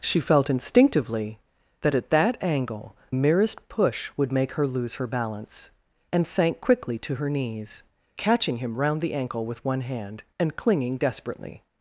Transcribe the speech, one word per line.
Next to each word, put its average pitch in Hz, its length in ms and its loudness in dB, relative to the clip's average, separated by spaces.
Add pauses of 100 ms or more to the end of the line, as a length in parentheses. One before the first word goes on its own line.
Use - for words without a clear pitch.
She - 160 0
felt 143 300 4
instinctively 123 880 4 (420)
that 147 140 2
at 123 140 0
that 180 340 4
angle 127 520 -2 (140)
merest 156 580 2
push - 480 0
would 139 160 0
make 135 200 0
her 147 140 0
lose 127 280 -4
her 127 120 -4
balance, 110 640 -6 (420)
and 170 160 2
sank 165 320 2
quickly 127 400 0
to - 160 -4
her 143 140 -4
knees, 113 520 -6 (340)
catching 202 420 0
him 117 180 -6
round 151 260 0
the - 120 -4
ankle 123 300 -4
with 113 220 -8
one 131 160 -2
hand, 110 400 -8 (160)
and 160 180 -2
clinging 131 420 0
desperately. - 680 -6 (160)